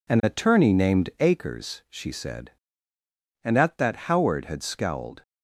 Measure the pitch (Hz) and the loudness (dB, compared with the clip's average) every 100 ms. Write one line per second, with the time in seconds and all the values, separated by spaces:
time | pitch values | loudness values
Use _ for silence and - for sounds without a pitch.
0 | - 117 110 - 226 233 131 95 95 95 | 2 2 2 0 2 4 6 4 4 2
1 | 90 _ 160 180 - 58 - - _ - | 0 _ 0 0 -4 -12 -14 -16 _ -12
2 | - - - 58 60 _ _ _ _ _ | -12 -10 -10 -12 -14 _ _ _ _ _
3 | _ _ _ _ 120 120 165 - 123 110 | _ _ _ _ -2 2 2 0 -4 -4
4 | - 175 139 73 71 76 - - 98 69 | -2 0 0 -2 -6 -10 -10 -6 -6 -6
5 | 58 - _ _ | -10 -16 _ _